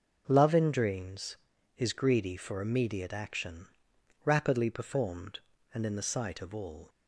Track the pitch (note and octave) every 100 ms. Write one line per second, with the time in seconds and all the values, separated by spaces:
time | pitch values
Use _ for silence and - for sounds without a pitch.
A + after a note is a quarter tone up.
0 | _ _ - C3+ D3+ E3 D#3+ C3 A2 F#2+
1 | F#2 G2 - - _ _ _ - A#2 -
2 | C3+ A#2+ F#2+ F2+ - G2 G#2 B2 A#2 G2+
3 | F2+ G#2 G#2 - F2+ E2 F#2+ _ _ _
4 | _ _ - D3+ - A#2+ A#2 - - C#3
5 | G#2+ F2 F#2+ - _ _ _ A2+ A2 G2+
6 | - C3+ A2 E2+ F2+ G#2+ F#2 D#2+ E2+ _